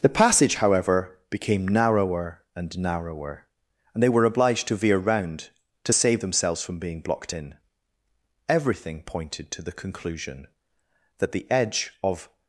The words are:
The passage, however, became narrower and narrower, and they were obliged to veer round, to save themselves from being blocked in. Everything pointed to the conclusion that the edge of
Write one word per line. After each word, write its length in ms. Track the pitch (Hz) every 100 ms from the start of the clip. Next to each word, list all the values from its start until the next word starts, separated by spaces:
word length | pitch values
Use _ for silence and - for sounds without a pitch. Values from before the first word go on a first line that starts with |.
The 80 | 135
passage, 460 | - 226 - 131
however, 640 | - 104 95 90 92 92 - _
became 380 | - - 101 95
narrower 760 | 107 117 107 95 87 85 80 _
and 200 | - 85 92
narrower, 720 | 90 85 85 78 73 73 _ _ _ _ _
and 80 | 113
they 80 | 123
were 160 | 117
obliged 420 | 113 120 123 113 -
to 80 |
veer 220 | 104 107 98
round, 540 | 95 110 87 78 - _ _ _
to 100 | -
save 300 | 117 123 117
themselves 440 | 95 - 90 85
from 140 | - 87
being 240 | 87 82
blocked 320 | - - -
in. 240 | 85 71 - _ _ _ _ _ _ _ _ -
Everything 540 | 160 139 101 82 78
pointed 500 | - 87 78 - 73
to 100 | -
the 80 | 82
conclusion 800 | - 95 - 87 82 - 67 69 _ _ _ _ _ _ _
that 120 | -
the 180 | 127 -
edge 420 | 131 113 - - _
of 260 | 98 87 - _